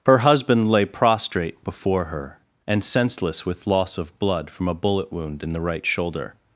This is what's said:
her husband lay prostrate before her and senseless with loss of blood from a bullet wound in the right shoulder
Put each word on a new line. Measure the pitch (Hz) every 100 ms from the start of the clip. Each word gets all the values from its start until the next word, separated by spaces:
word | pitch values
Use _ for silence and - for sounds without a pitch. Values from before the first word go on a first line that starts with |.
| -
her | 131
husband | 135 147 127 117 110
lay | 107
prostrate | 98 - 117 113 - 92 82 -
before | - - 98 92
her | 82 80 69 - _ _
and | - 104
senseless | - 127 120 - 90 -
with | 95 87 -
loss | 95 92 -
of | 80 _
blood | 101 87 76
from | - 90
a |
bullet | 85 101 98 -
wound | 85 80 73
in | 78
the | 82
right | 85 82
shoulder | - - 87 80 64 _ _